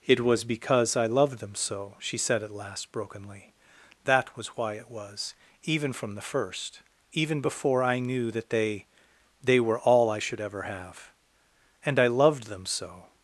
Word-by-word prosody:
"It 130 -2 +5
was 120 -1 +3
because 115 0 +2
I 120 - +3
loved 130 +2 +3
them 105 -2 -12
so," 100 0 -4
she - - -5
said 110 - +1
at 105 -1 -10
last, 100 -1 -9
brokenly. 100 -2 -11 0.5
"That 130 -1 +4
was 115 -2 -10
why 110 -3 -3
it 115 +3 -15
was, 100 -3 -8 0.3
even 155 -4 0
from 110 -3 -8
the 100 - -12
first, - - -5 0.3
even 155 -2 0
before 130 -2 +1
I 125 0 +2
knew 125 -2 -2
that 115 0 -6
they, 110 -3 -1 0.6
they 125 -1 +6
were 115 -2 +1
all 120 -2 +6
I 105 - -2
should 110 +2 -4
ever 100 -2 -6
have. 95 -2 -11 0.7
And 140 -3 +2
I 125 - +8
loved 135 +1 +5
them 105 -4 -12
so!" 95 - -5
115 Hz, 175 wpm, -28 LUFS, 105-125 Hz, 0.7 s, I